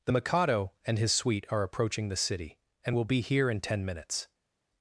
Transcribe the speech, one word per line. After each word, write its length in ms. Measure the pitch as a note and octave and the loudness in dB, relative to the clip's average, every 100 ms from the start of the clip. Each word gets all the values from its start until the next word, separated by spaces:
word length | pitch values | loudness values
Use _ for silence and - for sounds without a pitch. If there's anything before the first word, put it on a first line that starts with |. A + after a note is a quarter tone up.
The 80 | - | 2
Mikado 600 | B2 - E3+ E3+ A2 G2 _ - | 0 2 2 4 2 0 _ -2
and 100 | A2 | 0
his 140 | A2+ | 2
suite 360 | - B2+ G#2 - | 2 2 0 0
are 160 | G#2+ | -2
approaching 420 | G2 - A2+ - G#2 | -2 0 -2 0 -4
the 80 | F#2+ | -2
city, 420 | - F#2+ D#2+ - _ _ | -2 -4 -6 -14 _ _
and 120 | - | -2
will 120 | A#2+ G#2+ | 0 2
be 160 | C3 | 0
here 260 | - C#3 C3 | 2 2 2
in 120 | G#2+ | 0
ten 220 | - G#2 | -2 -2
minutes. 460 | F#2+ E2+ - - - _ _ _ _ _ | -2 -6 -8 -8 -8 _ _ _ _ _